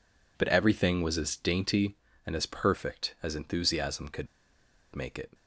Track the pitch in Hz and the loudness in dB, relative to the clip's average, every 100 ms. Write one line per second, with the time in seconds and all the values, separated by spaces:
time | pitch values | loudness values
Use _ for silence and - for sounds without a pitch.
0 | _ _ _ _ - 90 107 104 90 90 | _ _ _ _ 2 4 4 4 2 4
1 | 82 80 76 - - 90 101 104 101 - | 0 0 -4 -2 0 0 2 2 2 -2
2 | _ _ - 80 - - 101 90 - - | _ _ -6 -4 -4 0 0 2 -4 -6
3 | - - 82 76 76 87 85 80 71 - | -10 -6 -6 -6 -4 -2 0 0 -4 -6
4 | 73 - 69 _ _ _ _ _ _ 139 | -8 -8 -10 _ _ _ _ _ _ -10
5 | 127 - - _ | -8 -8 -12 _